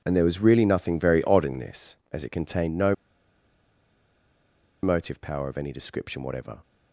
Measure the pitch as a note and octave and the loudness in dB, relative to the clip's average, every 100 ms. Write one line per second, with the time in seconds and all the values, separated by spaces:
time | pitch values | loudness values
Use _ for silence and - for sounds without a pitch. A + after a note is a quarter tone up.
0 | - F2+ E2+ F2 A2 A#2 G#2 F#2 - E2+ | 2 2 2 4 4 6 4 2 0 0
1 | F2 E2 - F#2+ C#2+ C2 G#1 - - - | 4 4 4 4 2 -6 -10 -12 -14 -16
2 | _ D2+ D2+ E2+ D#2 - E2 E2 G2 G2 | _ -10 -6 -6 -4 -2 -2 0 0 0
3 | _ _ _ _ _ _ _ _ _ _ | _ _ _ _ _ _ _ _ _ _
4 | _ _ _ _ _ _ _ _ F#2+ E2+ | _ _ _ _ _ _ _ _ 0 0
5 | - C2+ - D2 C#2 C2+ C#2+ C2+ - - | -2 -10 -6 -6 -6 -6 -8 -8 -8 -8
6 | - C2+ C2 B1+ A#1+ G#1+ _ _ _ | -8 -8 -8 -8 -10 -16 _ _ _